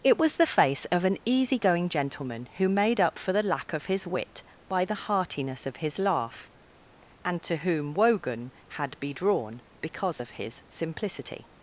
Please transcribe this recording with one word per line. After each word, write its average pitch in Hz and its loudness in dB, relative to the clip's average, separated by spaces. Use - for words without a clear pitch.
It 269 6
was 320 2
the 330 6
face 139 2
of 175 2
an 190 2
easy 254 2
going 175 2
gentleman 135 -4
who 190 4
made 202 2
up 180 2
for - -2
the 202 2
lack 170 -2
of 151 -4
his 190 -2
wit - -4
by 185 0
the 208 -2
heartiness 151 -2
of 131 -6
his 156 -4
laugh, 156 0
and 175 -2
to 170 -2
whom 151 0
Wogan 151 2
had 143 -6
be 143 -6
drawn 135 0
because 170 -4
of - -8
his 110 -8
simplicity. - -6